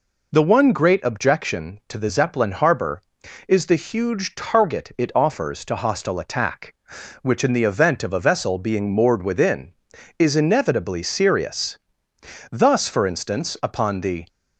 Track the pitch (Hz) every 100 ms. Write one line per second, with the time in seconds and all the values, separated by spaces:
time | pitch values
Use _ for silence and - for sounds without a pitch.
0 | _ _ _ 151 156 240 277 170 165 190
1 | 123 110 131 160 - 92 80 101 _ 113
2 | 107 95 165 135 107 92 156 147 82 73
3 | _ _ - - - 185 - 170 - 220
4 | 233 214 190 - - - 196 107 - -
5 | 120 123 151 - 76 71 - 107 110 101
6 | - 90 82 131 107 - - _ _ -
7 | - - 127 120 - 123 110 98 165 123
8 | 104 92 113 180 101 92 98 107 101 101
9 | 120 113 92 92 180 80 65 _ _ -
10 | - _ 160 147 151 240 233 120 90 90
11 | 87 - 190 123 73 - - - _ _
12 | _ _ - - - 117 262 269 - 131
13 | 95 85 - 104 170 - 113 - 107 98
14 | 95 87 85 _ _